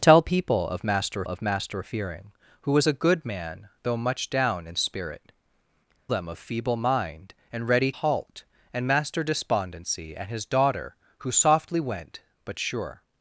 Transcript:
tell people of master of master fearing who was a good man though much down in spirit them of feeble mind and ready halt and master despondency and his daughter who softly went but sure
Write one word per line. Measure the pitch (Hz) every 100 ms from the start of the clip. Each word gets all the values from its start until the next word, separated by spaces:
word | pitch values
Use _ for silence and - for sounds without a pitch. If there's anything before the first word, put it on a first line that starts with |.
tell | - 160
people | - 180 - 107 87
of | 92
master | 107 101 - 101
of | 92 90
master | 107 98 - 98
fearing | - 113 95 80 - _ _ _
who | -
was | 143 151
a | 135
good | 160 180
man | 127 98 80 92 101 _
though | 120 117
much | 120 135 -
down | 131 127 90 82
in |
spirit | 92 - 98 85 76 _ _ _ _ _ _ _ _ -
them | 107 85
of | 82
feeble | - 113 117 117
mind | 120 131 87 78 98 - _
and | 117 117
ready | 123 131
halt | - 156 127 - - _ _ _
and | 127 127
master | 143 147 165
despondency | 151 151 - 110 92 85 87 - 80
and | 78 98
his | 113
daughter | - 131 139 104 62 _ _ _
who | 127
softly | - 151 156 - 170
went | 135 95 80 - _ _
but | - 87
sure | - 120 82 - _ _